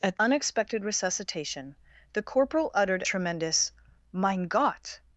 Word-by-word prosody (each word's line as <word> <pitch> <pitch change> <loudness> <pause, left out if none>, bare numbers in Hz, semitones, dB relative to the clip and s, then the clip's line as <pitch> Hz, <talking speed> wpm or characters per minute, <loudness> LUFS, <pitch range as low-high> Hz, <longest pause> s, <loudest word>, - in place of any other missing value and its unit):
At 190 -1 0
unexpected 225 -3 +1
resuscitation, 180 -9 -3 0.4
the 210 - -2
corporal 280 +5 +1
uttered 190 -2 +2
tremendous 170 - +1 0.4
"Mein 190 -1 0
Gott!" 170 - 0
195 Hz, 105 wpm, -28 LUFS, 175-215 Hz, 0.4 s, uttered